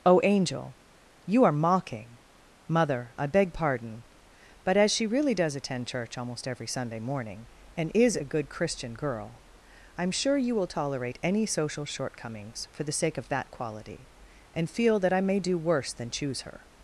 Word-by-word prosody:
"O 180 Hz, 0 st, +9 dB
Angel, 175 Hz, -, +2 dB, 0.5 s
you 240 Hz, +7 st, +6 dB
are 210 Hz, -, +8 dB
mocking!" 150 Hz, -, +1 dB, 0.5 s
"Mother, 140 Hz, -7 st, +1 dB
I 145 Hz, -, -1 dB
beg 195 Hz, +2 st, +4 dB
pardon. 120 Hz, -7 st, -2 dB, 0.6 s
But 185 Hz, -, +3 dB
as 210 Hz, 0 st, +7 dB
she 225 Hz, +3 st, +3 dB
really 255 Hz, +3 st, +2 dB
does 160 Hz, -6 st, +1 dB
attend 125 Hz, -2 st, -5 dB
Church 120 Hz, -2 st, -6 dB
almost 120 Hz, 0 st, -7 dB
every 125 Hz, -3 st, -6 dB
Sunday 115 Hz, -1 st, -5 dB
morning, 115 Hz, -3 st, -6 dB, 0.3 s
and 160 Hz, -1 st, -2 dB
is 235 Hz, +3 st, +6 dB
a -, -, -3 dB
good 145 Hz, +1 st, -2 dB
Christian 135 Hz, -8 st, -4 dB
girl, 115 Hz, -3 st, -6 dB, 0.5 s
I 175 Hz, -, -1 dB
am 185 Hz, -, 0 dB
sure 275 Hz, +9 st, +3 dB
you 245 Hz, -3 st, +1 dB
will 185 Hz, -4 st, +1 dB
tolerate 135 Hz, -7 st, -4 dB
any 205 Hz, +6 st, +2 dB
social 150 Hz, -6 st, -1 dB
shortcomings 115 Hz, -6 st, -8 dB
for 155 Hz, -, -6 dB
the 150 Hz, 0 st, -4 dB
sake 160 Hz, -2 st, 0 dB
of 130 Hz, -, -7 dB
that 140 Hz, -3 st, -3 dB
quality, 110 Hz, -4 st, -11 dB, 0.5 s
and 165 Hz, -1 st, -2 dB
feel 230 Hz, -2 st, +3 dB
that 185 Hz, -1 st, +3 dB
I 185 Hz, -, +4 dB
may 195 Hz, +1 st, +2 dB
do 185 Hz, -2 st, 0 dB
worse 160 Hz, -5 st, +1 dB
than 120 Hz, 0 st, -9 dB
choose 135 Hz, 0 st, -3 dB
her." -, -, -16 dB
150 Hz, 180 wpm, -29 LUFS, 120-185 Hz, 0.6 s, O